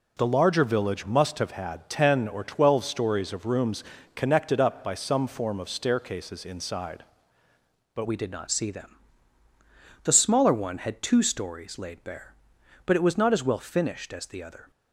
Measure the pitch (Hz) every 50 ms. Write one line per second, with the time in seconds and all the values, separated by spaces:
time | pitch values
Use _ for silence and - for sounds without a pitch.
0 | _ _ _ - 123 120 123 131 160 185 165 165 143 113 113 107 101 101 101 -
1 | - 98 113 139 151 - - - 117 - - - 92 85 80 80 - _ - -
2 | 151 143 143 131 113 107 101 101 101 - - - 147 143 143 127 101 - - -
3 | 120 110 107 101 95 - 104 90 87 113 123 127 127 113 101 - - - - -
4 | - _ _ - - 131 151 156 - - 143 123 135 117 - - - 101 92 -
5 | - - 139 135 135 123 - - 120 110 101 98 87 - - - - 127 120 127
6 | - - 95 90 - - 95 85 - 87 92 90 - - - 90 90 82 80 85
7 | - _ _ _ _ _ _ _ _ _ _ _ _ _ _ _ _ _ _ 113
8 | 110 110 113 101 110 92 95 82 78 - - - 117 104 95 95 - - - _
9 | _ _ _ _ _ _ _ _ _ _ _ _ _ _ _ - - - - _
10 | _ 160 143 - - - 220 262 277 214 131 107 98 90 90 - - 113 107 -
11 | - - 247 240 - - - - 101 87 85 85 85 - - - 95 85 85 _
12 | _ 92 90 - - - _ _ _ _ _ _ _ _ - - _ - 180 170
13 | 175 175 165 214 214 233 226 165 127 131 117 - - - - 180 170 123 95 -
14 | - - 95 87 - - - 92 85 82 - - - _ _ _ _ _